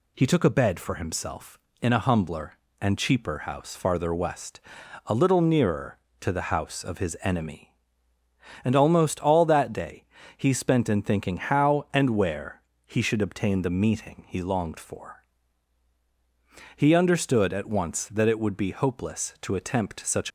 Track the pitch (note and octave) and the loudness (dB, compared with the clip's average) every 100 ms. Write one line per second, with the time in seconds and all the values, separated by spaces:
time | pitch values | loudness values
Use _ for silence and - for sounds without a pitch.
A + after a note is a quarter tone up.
0 | _ - C3+ F3 D3+ B2 A#2 E2 - F#2+ | _ -2 2 4 4 4 0 0 -8 -6
1 | E2 - - C2 - - _ _ A#2 A#2+ | -6 -6 -8 -12 -18 -20 _ _ 0 0
2 | C3+ A#2 F2 E2 D2 _ _ _ G2+ G2 | 2 2 2 -6 -8 _ _ _ -2 -2
3 | - C3 - D2 - C#2 - - F#2+ F2 | 0 0 0 -8 -8 -12 -14 -6 -2 -2
4 | E2+ E2+ F2 - - - - - - - | -2 -2 -4 -6 -16 -18 -20 -20 -20 -18
5 | - A2 F3+ F#3 E3 D#3+ G#2+ D2 C2 - | -4 2 4 4 4 4 2 0 -8 -16
6 | _ _ - F2+ - F2 D2+ - G2 E2 | _ _ -4 -4 -2 -4 -4 -10 -10 -6
7 | F2+ - G2 F2 D#2+ D2 _ _ _ _ | -6 -4 -2 -2 -4 -14 _ _ _ _
8 | _ _ _ _ - - B2+ C#3 D3 E3+ | _ _ _ _ -20 -8 0 4 6 6
9 | D#3 - D3 D#3+ E3 D3 A#2 G2+ D#2+ - | 2 0 4 4 6 4 2 -4 -8 -12
10 | _ - - _ C#3 B2+ - B2+ A2+ G#2 | _ -20 -20 _ 0 0 2 2 4 0
11 | - G2+ G2 F2 - C#3 C#3+ D3 - C#3 | 0 -2 -2 -6 -2 2 2 0 0 0
12 | C#3 G#2+ F2+ D2 D2+ - _ _ _ B2 | 2 2 0 -2 -10 -16 _ _ _ -4
13 | A2 A2 G2 - A2 F#2+ F2+ F2+ A2 G#2+ | -2 -2 -2 -2 0 0 0 0 0 0
14 | - - - F#2 F2+ F#2 E2+ - - - | -6 -20 -10 -8 -2 -2 -4 -10 -16 -18
15 | - - _ _ _ _ _ _ _ _ | -18 -20 _ _ _ _ _ _ _ _
16 | _ _ _ _ _ - - - D3 E3 | _ _ _ _ _ -20 -20 0 4 6
17 | F3+ E3+ - B2 F#2 F#2+ G2 G#2 E2 - | 4 2 2 2 2 0 -2 -2 -2 -6
18 | - G#2 A2 A2 G#2+ F#2 F#2+ - C3+ - | -4 2 2 2 -2 0 -4 0 -2 -2
19 | E2 D#2+ - - - F#2 - A#2+ G2+ - | -10 -8 -10 -10 -4 -4 -2 -2 -2 -6
20 | - G#2 - | -4 -4 -2